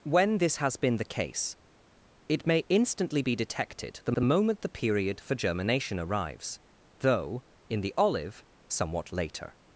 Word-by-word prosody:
"When 185 +7 +4
this 170 -3 +4
has 140 -4 0
been 130 -4 +2
the 110 -1 -3
case, - - -2 0.7
it 155 +1 0
may 165 -1 +5
instantly 190 - +3
be 125 -3 +1
detected 115 -2 -5
the 120 0 0
the 125 0 +2
moment 205 - +4
the - - -3
period 100 -3 0
for 135 - -3
germination 105 +1 0
arrives, 90 -1 -4 0.4
though, 125 -1 +1 0.3
in 110 -3 -1
the 100 0 -4
olive, - - +1 0.2
somewhat 85 +1 -2
later. 85 -3 -6
125 Hz, 155 wpm, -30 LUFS, 105-160 Hz, 0.7 s, may